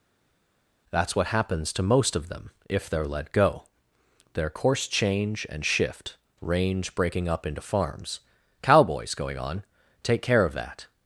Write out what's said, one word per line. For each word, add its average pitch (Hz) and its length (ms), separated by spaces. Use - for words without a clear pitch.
That's 85 260
what 95 120
happens 95 440
to 95 100
most 120 340
of 80 120
them - 220
if - 220
they're 78 160
let 73 260
go 104 320
their 78 160
course - 360
change 104 640
and 78 160
shift, - 500
range 92 520
breaking 87 320
up 82 200
into 73 140
farms, - 600
cowboys 90 540
going 69 240
on, 73 260
take 120 180
care 117 240
of 76 80
that." 62 340